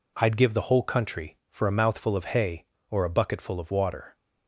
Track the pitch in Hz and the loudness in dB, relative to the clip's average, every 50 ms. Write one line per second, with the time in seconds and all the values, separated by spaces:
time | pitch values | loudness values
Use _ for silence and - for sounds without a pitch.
0 | _ _ _ - 117 113 110 107 127 117 107 110 - - 127 127 - - - 127 | _ _ _ 0 0 0 4 4 2 4 4 -2 2 2 2 2 2 2 0 0
1 | 113 - - - 78 76 _ _ _ _ _ - 110 101 98 110 113 113 107 - | -2 -2 -6 -10 -10 -12 _ _ _ _ _ -2 0 0 2 2 2 2 0 0
2 | - 117 101 95 90 - - 120 107 90 85 82 _ _ _ _ _ _ 110 101 | -2 0 0 0 -2 0 0 0 0 0 -4 -8 _ _ _ _ _ _ -2 -2
3 | 90 85 85 113 104 - 104 92 - - 98 87 85 - 98 98 98 92 - 67 | 0 2 2 0 0 0 -4 -8 -6 -6 -6 -6 -4 -2 0 0 0 0 -4 -8
4 | - - _ _ _ _ _ _ _ | -14 -16 _ _ _ _ _ _ _